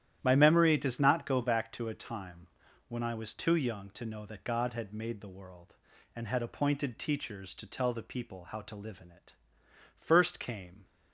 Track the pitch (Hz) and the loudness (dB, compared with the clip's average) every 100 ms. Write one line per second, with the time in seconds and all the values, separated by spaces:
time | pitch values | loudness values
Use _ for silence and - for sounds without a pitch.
0 | _ _ 127 135 151 170 165 156 135 120 | _ _ 4 8 8 8 6 4 0 4
1 | 135 151 - 131 120 113 - - 113 110 | 4 4 2 0 2 0 -2 -6 -6 -6
2 | - 110 90 87 87 _ _ _ _ 120 | -8 -8 -8 -14 -20 _ _ _ _ -4
3 | 117 113 110 - - 170 123 104 98 - | -2 -2 -6 -2 2 2 2 -4 -10 -8
4 | 113 110 107 104 - 120 120 117 104 107 | -8 -8 -10 -8 -2 0 0 -2 -6 -6
5 | 113 110 101 95 92 90 87 _ _ - | -6 -6 -10 -14 -14 -16 -20 _ _ -20
6 | _ 120 110 123 117 - 143 143 131 113 | _ -10 -2 -2 -2 0 0 2 -2 -4
7 | - 147 - 101 95 - 101 - 127 113 | -4 -2 -4 -10 -12 -14 -14 -2 -2 -2
8 | 104 127 120 92 87 110 101 104 104 101 | -6 -8 -8 -12 -10 -10 -8 -10 -10 -12
9 | 87 85 - _ _ _ _ - - _ | -18 -20 -20 _ _ _ _ -20 -20 _
10 | - 170 175 - - 110 90 95 - _ | 4 6 6 -2 -10 -10 -12 -18 -20 _
11 | _ | _